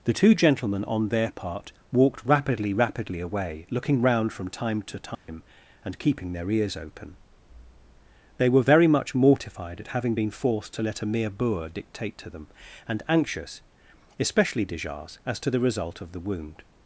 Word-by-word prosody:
The 120 - +1
two 210 - +8
gentlemen 125 - +3
on 110 -1 -1
their 115 0 0
part - - -9 0.2
walked 125 -3 +3
rapidly 130 -7 +2
rapidly 110 -5 -1
away, 85 -3 -6
looking 125 +1 0
round 115 -3 +3
from 95 - -8
time 110 +3 -4
to - - -10
time, 80 0 -13 0.4
and 95 - -8
keeping 95 -12 -1
their 85 +1 -7
ears 105 -2 0
open. 80 -1 -14 1.2
They 125 0 +3
were 130 +1 +6
very 155 +6 +8
much 145 -3 +2
mortified 110 -10 +3
at - - -14
having 125 -3 -1
been 110 -1 -1
forced 110 -1 -3
to 110 - -4
let 110 -1 -3
a 110 - -4
mere 110 0 -1
boor 100 -6 -3
dictate - - -9
to - - -13
them, 75 -2 -15 0.4
and 110 -2 -4
anxious, 160 -2 0 0.6
especially - - +2
de - - -8
Jars, - - -9
as - - -4
to 140 - -2
the 130 -1 +1
result 105 -9 -2
of 85 - -14
the 90 -1 -10
wound. 85 -5 -8
110 Hz, 180 wpm, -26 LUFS, 95-125 Hz, 1.2 s, two